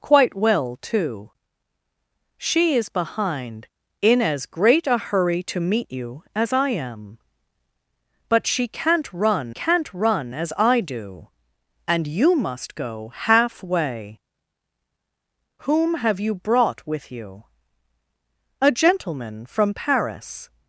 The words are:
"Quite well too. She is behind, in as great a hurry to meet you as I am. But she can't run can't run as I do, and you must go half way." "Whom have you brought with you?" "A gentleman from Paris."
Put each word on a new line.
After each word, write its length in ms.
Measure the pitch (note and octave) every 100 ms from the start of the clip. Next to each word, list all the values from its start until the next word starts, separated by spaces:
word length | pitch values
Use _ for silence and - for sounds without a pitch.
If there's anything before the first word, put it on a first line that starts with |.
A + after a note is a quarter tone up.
"Quite 340 | - C#4+ B3
well 420 | G3 A3 F#3 B2+ B2
too. 500 | - A3 D#3 G#2+ G#2 _ _ _ _ _ _ _ _ _ _ _
She 380 | - E4 E4+
is 140 | C4+ A3
behind, 760 | F#3+ E3 - G3 C#3+ B2 A2 - _ _ _
in 200 | G#3 B3
as 240 | F#3+ D3
great 420 | - D#3+ G#3+ D#4 C4+
a 100 | A#3+
hurry 460 | - G3 F3 F3
to 160 | - F3+
meet 320 | E3+ A3 -
you 320 | C3 A#2+ C3+ _
as 160 | G#3+ A3+
I 180 | C4 C#4
am. 500 | G3+ B2+ A2 G#2 A2+ _ _ _ _ _ _ _ _ _ _ _
But 200 | A3+ -
she 200 | - B3
can't 440 | - D#4+ E4 C#4+
run 420 | F3 G#3+ F3+ A#2+
can't 420 | - - F4 -
run 400 | F3+ A3 F#3 B2+
as 200 | B2+ E3 -
I 220 | A3+ B3+
do, 480 | E3+ B2 G2+ F#2 G#2 _ _ _ _ _ -
and 220 | E3+ D3
you 260 | D#3+ D4+ E4+
must 400 | D#3+ B2+ - -
go 340 | B2+ A2 A2
half 520 | - - A3+ A#3+ -
way." 580 | F3 F3 D3 A#2 G#2 A2 _ _ _ _ _ _ _ _ _ _ _ _ _ _
"Whom 320 | - D#4 E4 D#4+
have 240 | A3 F#3+
you 140 | G#3+
brought 520 | F#3+ - B3 G#3 A#2 -
with 260 | D3+ -
you?" 320 | B2 G#2 G2 - _ _ _ _ _ _ _ _ _ _ _
"A 100 | C#4
gentleman 760 | A#3+ E4 F#4+ F#3 C#3+ A2+ G#2+ A#2
from 280 | - G#3
Paris." 760 | G3+ - C4 C3 F#2 - - - _